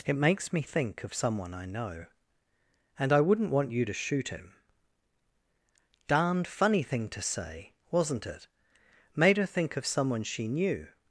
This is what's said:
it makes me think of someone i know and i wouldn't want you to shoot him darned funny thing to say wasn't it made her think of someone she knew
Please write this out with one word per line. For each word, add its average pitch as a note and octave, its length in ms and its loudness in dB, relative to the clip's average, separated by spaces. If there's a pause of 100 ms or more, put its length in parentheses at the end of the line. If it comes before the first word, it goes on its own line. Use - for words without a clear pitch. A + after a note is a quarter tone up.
it D3 80 2
makes D3 380 2
me E3+ 100 0
think B2 420 -4
of G2+ 100 -10
someone G#2 400 -2
i F2+ 120 -8
know F#2 420 -8 (920)
and C3+ 160 4
i D3 80 8
wouldn't G3 300 2
want C3+ 200 2
you A#2+ 140 2
to G2+ 80 -4
shoot - 360 -4
him - 240 -12 (1500)
darned F3 400 2
funny G3+ 360 2
thing A2+ 260 -2
to - 120 -10
say E2 520 -8 (180)
wasn't D3+ 340 0
it - 220 -12 (680)
made F#3 220 6
her G3+ 80 2
think E3+ 320 -2
of C3+ 80 -4
someone B2+ 380 0
she A2 240 -6
knew C3+ 400 -2 (240)